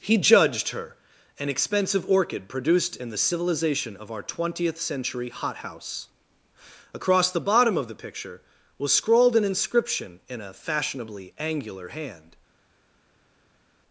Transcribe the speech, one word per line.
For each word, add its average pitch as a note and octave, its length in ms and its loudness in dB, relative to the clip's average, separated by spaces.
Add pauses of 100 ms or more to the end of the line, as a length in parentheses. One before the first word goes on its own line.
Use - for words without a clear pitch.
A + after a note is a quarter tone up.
He A3 140 6
judged D#3+ 520 4
her F#2+ 280 -10 (400)
an C#3+ 100 -6
expensive F#3+ 600 0
orchid C#3 380 2
produced D#3 500 2
in B2 140 -8
the A2 80 -6
civilization D#3 800 0
of G2+ 160 -12
our A2 100 -6
twentieth E3+ 580 -2
century B2 520 -4
hothouse. - 760 -8 (840)
Across F#3 380 2
the E3 100 -2
bottom G#3 380 4
of B2 80 -2
the G#2+ 80 -10
picture F#2+ 480 -12 (340)
was C#3 160 0
scrawled A#3 420 6
an G#3+ 80 6
inscription F3+ 760 0 (100)
in B2 100 -6
a G2 140 -10
fashionably A2+ 880 -4
angular A2 500 -4
hand. G2 480 -12 (1500)